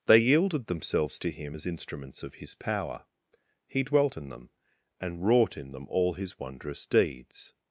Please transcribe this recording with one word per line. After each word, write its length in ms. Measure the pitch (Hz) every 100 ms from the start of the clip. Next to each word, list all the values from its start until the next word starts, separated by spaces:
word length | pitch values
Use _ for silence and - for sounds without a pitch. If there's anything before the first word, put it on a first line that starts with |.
| -
They 100 | 113
yielded 500 | 117 151 190 156 113
themselves 520 | 82 - 82 76 -
to 120 | 87
Him 240 | 76 73
as 140 | 78 90
instruments 560 | 82 - 76 69 -
of 120 | 71
His 200 | - 78
power. 500 | - - 104 80 64 _ _ _ _ _ _ _
He 160 | 135
dwelt 360 | 131 143 143 -
in 120 | 69
them 220 | 60 62 _ _ _ _ _
and 260 | 90 85 95
wrought 300 | 123 110 -
in 160 | 67
them 140 | 67 69
all 240 | 92 90
His 260 | 85 95 -
wondrous 480 | 65 67 73 71 -
deeds. 680 | 113 87 64 62 - - _ _